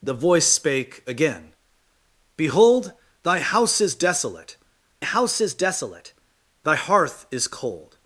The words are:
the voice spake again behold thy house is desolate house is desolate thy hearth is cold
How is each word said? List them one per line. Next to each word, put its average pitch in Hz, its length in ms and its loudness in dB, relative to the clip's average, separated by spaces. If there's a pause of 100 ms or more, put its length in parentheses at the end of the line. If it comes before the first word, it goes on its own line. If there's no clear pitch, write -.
the 135 120 -4
voice 160 320 4
spake - 580 -2
again 120 460 -4 (840)
behold 196 560 4 (320)
thy 175 160 0
house - 400 0
is 190 160 0
desolate 127 600 -4 (460)
house - 380 -2
is 190 160 -2
desolate 135 580 -6 (520)
thy 151 120 2
hearth 175 540 0
is 127 160 -4
cold 87 600 -10